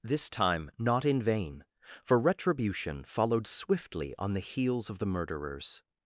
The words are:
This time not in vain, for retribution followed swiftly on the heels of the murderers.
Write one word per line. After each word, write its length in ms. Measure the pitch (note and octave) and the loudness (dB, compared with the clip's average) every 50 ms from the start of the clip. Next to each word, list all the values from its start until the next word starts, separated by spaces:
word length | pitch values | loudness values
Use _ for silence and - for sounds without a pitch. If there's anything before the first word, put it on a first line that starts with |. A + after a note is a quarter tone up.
| - | -2
This 280 | A2 C#3 D#3 - - | -2 -2 -2 -2 -6
time 400 | - - G2+ F2+ F2 E2 D#2+ C#2+ _ - | 0 2 4 4 4 0 -2 -8 _ -2
not 260 | A2+ A#2+ A#2 B2+ D3 | 2 2 2 4 4
in 160 | D3 C#3 C3 | 2 2 4
vain, 420 | G#2+ A2+ A2 A2 F#2 D2+ C#2 C#2+ - _ _ _ - - - - _ | 2 2 2 2 -2 -4 -8 -12 -16 _ _ _ -20 -20 -20 -20 _
for 140 | - B2+ | 4 4
retribution 840 | A#2+ A#2+ E3 F#3+ - - F#3 D#3+ C#3 A#2 G2+ G2 - - E2+ D2 C#2 C2 | 6 6 4 2 2 0 0 2 2 0 0 0 -2 -4 -6 -6 -6 -10
followed 420 | - - - A2 A2+ A#2 A2+ G#2+ | -6 0 2 2 4 4 2 2
swiftly 720 | - - - - - G3 F3 - - - E2+ D2 C#2 B1 | -2 -6 -6 0 0 0 -2 -2 -6 -6 -6 -6 -6 -4
on 160 | - F#2+ G2+ G2 | -4 -2 -2 -2
the 60 | F#2+ | -2
heels 500 | F2+ - - C3 B2+ B2+ B2 B2 A2 - | -4 -4 -4 -2 0 0 0 -2 -2 -6
of 80 | G#2 | -4
the 80 | F2+ G#2+ | -2 -2
murderers. 800 | G2+ F#2 F2+ E2+ D2+ E2 D2 D2 C#2+ C#2+ C#2+ - - - - _ _ _ _ _ | 0 0 0 -2 -2 -4 -6 -6 -6 -8 -8 -8 -8 -8 -10 _ _ _ _ _